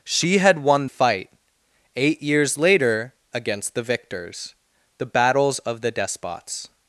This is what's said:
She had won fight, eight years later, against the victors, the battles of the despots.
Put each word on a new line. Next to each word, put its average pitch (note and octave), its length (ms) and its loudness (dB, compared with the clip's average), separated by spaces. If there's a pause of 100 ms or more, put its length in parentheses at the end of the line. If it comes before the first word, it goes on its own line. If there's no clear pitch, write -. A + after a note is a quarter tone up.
She F3+ 340 0
had F#3 220 6
won C#3+ 280 2
fight, A#2 440 -2 (680)
eight C#3+ 260 0
years D3 360 0
later, C3 560 2 (200)
against A2 400 -6
the B2 80 -4
victors, G2+ 720 -8 (420)
the C3 80 -6
battles C3 540 2
of A#2 220 -8
the A#2 100 -2
despots. - 800 -8 (180)